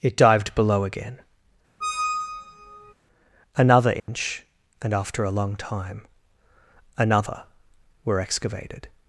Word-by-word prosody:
It 130 - -1
dived 110 -2 +6
below 105 -3 +3
again. 120 +6 -8 2.4
Another 125 -3 +7
inch 110 +4 -5 0.4
and, 110 - -3
after 100 +2 -2
a 95 - -2
long 100 0 -3
time, 100 +1 -9 0.9
another, 105 -2 +1 0.6
were 95 - 0
excavated. 95 - -5
105 Hz, 95 wpm, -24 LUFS, 100-115 Hz, 2.4 s, Another